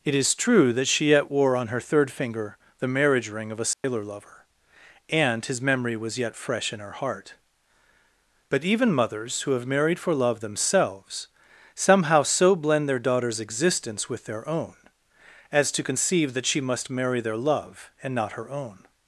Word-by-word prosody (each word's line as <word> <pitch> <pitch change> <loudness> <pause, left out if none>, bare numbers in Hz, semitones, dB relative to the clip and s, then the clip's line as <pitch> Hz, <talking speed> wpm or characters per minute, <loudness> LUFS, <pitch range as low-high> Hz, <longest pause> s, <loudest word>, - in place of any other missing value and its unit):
It 150 -2 0
is 135 -2 +4
true 215 - +4
that 130 +2 -1
she 150 +3 +4
yet 145 -1 +5
wore 140 -2 +3
on 125 -1 -2
her 120 +2 -4
third 145 +4 +2
finger 115 -6 -7 0.2
the 130 - -3
marriage 130 -3 +2
ring 110 +1 -9
of 110 - -10
a 115 - -4
sailor 120 -5 -2
lover, 105 0 -15 0.6
and 125 -8 +2
his 130 -3 -4
memory 125 -4 0
was 110 +2 -7
yet 115 -3 -4
fresh - - -4
in - - -10
her - - -14
heart; - - -7 1.1
but 140 - 0
even 225 +1 +2
mothers 110 +1 -2
who 140 - -3
have 125 -2 -2
married 150 +6 +1
for 175 -3 -1
love 120 -4 0
themselves 105 - -1 0.5
somehow 165 -6 +5
so 185 +7 +5
blend 150 -3 0
their 135 - +1
daughter's 120 -2 -1
existence 110 - -1
with - - -8
their 110 +1 -10
own 160 0 -5 0.8
as 145 -1 +3
to 155 - -1
conceive 145 +1 +1
that 130 -1 -4
she 155 - +2
must 125 -1 -4
marry 125 -1 -2
their 110 -2 -4
love 140 +6 -3
and 135 -1 -7
not 110 -1 -4
her 115 - -11
own. 135 -8 -11
130 Hz, 180 wpm, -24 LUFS, 115-150 Hz, 1.1 s, yet